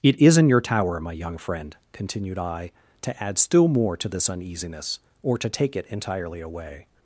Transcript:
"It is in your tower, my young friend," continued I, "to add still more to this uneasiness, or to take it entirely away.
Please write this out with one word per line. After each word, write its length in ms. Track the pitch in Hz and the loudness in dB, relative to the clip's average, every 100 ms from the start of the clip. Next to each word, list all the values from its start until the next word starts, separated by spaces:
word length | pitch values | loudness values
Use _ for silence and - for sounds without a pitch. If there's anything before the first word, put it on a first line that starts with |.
"It 160 | 139 131 | 4 8
is 180 | 147 160 | 8 8
in 120 | 156 | 6
your 120 | 123 | 6
tower, 380 | - 110 92 85 | 4 0 0 -4
my 140 | 82 | -8
young 240 | 82 85 85 | -8 -8 -8
friend," 380 | - 82 76 - _ | -8 -8 -8 -18 _
continued 460 | - 98 107 95 92 | -12 -8 -6 -8 -6
I, 320 | 87 82 87 _ _ _ | -6 -8 -12 _ _ _
"to 220 | - - | -10 -6
add 140 | 101 98 | -6 -4
still 300 | - 175 170 | 2 4 4
more 280 | 131 110 85 | 2 0 -2
to 120 | 107 | -6
this 200 | 95 - | -4 -4
uneasiness, 720 | 90 90 87 87 78 - - _ _ | -6 -10 -10 -10 -10 -10 -12 _ _
or 160 | 131 117 | -2 -2
to 120 | 117 | -4
take 260 | - 139 | -2 -2
it 100 | 101 - | -4 -8
entirely 540 | 104 101 95 87 85 | -8 -6 -6 -6 -10
away. 460 | 82 85 78 71 _ _ | -12 -12 -14 -16 _ _